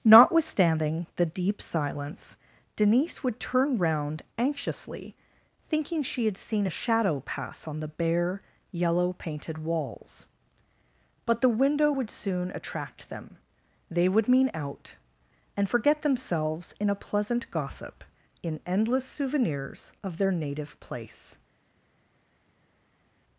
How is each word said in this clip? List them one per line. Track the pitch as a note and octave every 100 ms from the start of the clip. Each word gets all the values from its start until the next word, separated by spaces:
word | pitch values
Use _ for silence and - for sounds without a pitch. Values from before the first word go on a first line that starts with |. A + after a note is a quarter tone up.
Notwithstanding | A3 A3 - E4 - - E3+ D#3+ D#3 D#3+ E3+ -
the | E3
deep | - F3+ G#3
silence, | - E3 C#3+ C#3+ C#3+ - - - _ _ _
Denise | - G#3 A#3 E4 -
would | - A3
turn | - B3+ C#4+ A#3
round | E3+ D#3 D3 D#3 -
anxiously, | - B3+ C#4+ - - - - - - _ _ _ _
thinking | _ D#4 D4+ E4
she | C4+ -
had | A3 F#3
seen | - G#3+
a | G3
shadow | - - A3+ G#3+ C#3+
pass | - - B2 - -
on | D3+
the | D3+
bare, | - E3+ E3+ F3 F#3+ _ _ _
yellow | E3+ F3 E3+ F3+
painted | F3+ - D3+ - D#3
walls. | D#3 E3 C3+ G2+ - - - _ _ _ _ _ _ _ _ _
But | - A#3
the | B3+
window | A3 C#4 D4 D4+
would | C4+ A#3
soon | - G3+ F3+ F3+
attract | - - D#3+ C#3+ - -
them, | A#2 - - _ _ _ _ _
they | E3+ F3+
would | G3 A3
mean | B3+ C4
out, | D#3+ C#3+ - - - _ _ _ _ _ -
and | G3+
forget | A#3+ C#4+ D4+
themselves | C#4+ B3+ - D#3+ D#3 D#3 - -
in | G#3
a | G3+
pleasant | - G#3 G#3 A#3+ -
gossip, | E3+ C3+ - - - - _ _ _
in | E3+ D#3 -
endless | F#3+ A3 B3+ B3+
souvenirs | - C4+ C#4 G#3 C#3 C#3 - - _
of | F#3+ E3
their | G3
native | F3+ D3 C#3+ C#3+ -
place. | - C3 A2+ - - - _ _ _ _ _ _ _ _ _ _ _ _ _ _ _ _ _ _ _